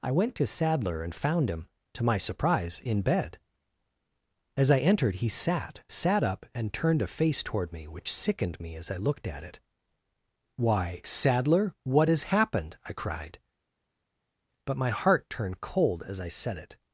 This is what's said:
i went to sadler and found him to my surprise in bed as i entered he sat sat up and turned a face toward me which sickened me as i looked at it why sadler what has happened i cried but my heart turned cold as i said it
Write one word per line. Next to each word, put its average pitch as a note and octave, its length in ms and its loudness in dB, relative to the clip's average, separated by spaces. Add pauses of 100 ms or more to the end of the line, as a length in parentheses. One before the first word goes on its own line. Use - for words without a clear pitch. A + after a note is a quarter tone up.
i C3 80 -2
went G3 240 2
to C3 120 0
sadler A#2 560 0
and F2 100 -6
found D3+ 360 0
him E2 180 -6 (260)
to - 100 -4
my A#2 140 2
surprise G2 680 0
in G#2+ 180 0
bed C#3 360 0 (1200)
as C#3 160 4
i C3+ 80 6
entered C3 360 2
he A#2 140 -2
sat - 580 -2
sat F#3+ 360 0
up F#2 300 -4
and A2 180 -4
turned D#3+ 300 2
a F#2 60 -2
face - 360 0
toward F2+ 300 -4
me D#2 140 -12
which D#2 240 -4
sickened - 480 0
me E2 160 -10
as D#2+ 140 -10
i F#2 80 -4
looked A2+ 300 -2
at D#2 160 -8
it - 160 -14 (960)
why F#2+ 480 0
sadler D3 800 4
what C#3+ 240 4
has D#3+ 240 2
happened F#3+ 540 0
i - 80 -10
cried D#2 460 -8 (1300)
but C3+ 120 -4
my C3 140 -2
heart - 380 2
turned F#2 300 -6
cold G#2 480 0
as F#2+ 140 -8
i F2 80 -6
said - 280 -4
it - 200 -16 (160)